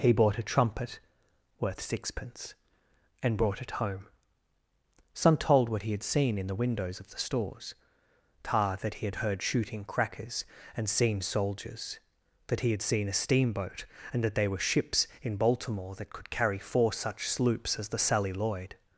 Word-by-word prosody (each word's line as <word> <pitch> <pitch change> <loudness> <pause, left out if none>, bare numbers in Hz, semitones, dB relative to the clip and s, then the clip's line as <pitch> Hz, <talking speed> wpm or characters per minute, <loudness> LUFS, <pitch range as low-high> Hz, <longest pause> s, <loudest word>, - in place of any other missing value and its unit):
He 120 -3 +7
bought 110 -1 +5
a - - +1
trumpet 110 -2 +1 0.6
(worth - - -2
sixpence) - - -6 0.7
and 115 -4 +1
brought 105 -1 +1
it 130 - -8
home; 100 -3 -3 1.1
some 165 -2 +6
told 135 -7 +5
what 110 -3 -2
he 110 - -3
had 105 -1 -3
seen 120 -2 +2
in 95 - -4
the 95 - -3
windows 105 -6 -2
of - - -17
the - - -12
stores; - - -3 0.7
tar 100 -3 +1
that 105 +1 -4
he - - -6
had 100 -3 -4
heard 100 -3 -1
shooting 110 -3 -1
crackers, - - -2 0.3
and 110 -2 -1
seen 105 -2 +3
soldiers; 100 +4 -3 0.5
that - - -1
he 120 -2 +3
had 105 -3 -2
seen 105 -1 +1
a 100 - -4
steamboat, 115 -4 +1 0.3
and 120 - 0
that 110 -2 0
there 105 -1 +3
were 95 - -2
ships - - +3 0.2
in 105 - -3
Baltimore 110 -3 0
that - - -11
could - - -13
carry 110 -5 +1
four 115 +2 +2
such - - -3
sloops 120 -3 +1
as 105 -1 -6
the" 115 - -4
Sally 100 -2 +3
Lloyd." 95 -1 -4
110 Hz, 175 wpm, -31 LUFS, 100-115 Hz, 1.1 s, He